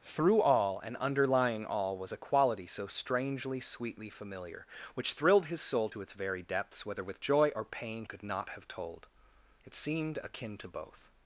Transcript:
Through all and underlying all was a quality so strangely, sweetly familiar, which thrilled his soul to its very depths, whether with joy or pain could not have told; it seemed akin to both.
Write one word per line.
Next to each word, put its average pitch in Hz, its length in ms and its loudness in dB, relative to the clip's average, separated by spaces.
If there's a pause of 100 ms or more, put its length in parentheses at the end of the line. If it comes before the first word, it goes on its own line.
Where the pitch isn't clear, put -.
Through 196 400 4
all 101 380 4
and - 180 -8
underlying 131 680 2
all 98 300 0
was 92 160 -6
a 107 60 -6
quality 120 480 2
so 101 220 -6
strangely, 131 720 -2
sweetly 113 500 -6
familiar, 92 560 -10 (300)
which - 180 -2
thrilled 180 320 6
his 156 160 -4
soul 113 280 0
to 104 140 -8
its 95 120 -10
very 95 280 -2
depths, - 440 -4
whether 101 180 -6
with 92 180 -8
joy 147 340 6
or 110 100 -4
pain 113 400 -8
could - 180 -12
not 101 280 -4
have - 160 -14
told; 85 400 -8 (580)
it - 100 -12
seemed 156 440 -2
akin 107 400 -10
to 95 100 -12
both. - 440 -12 (120)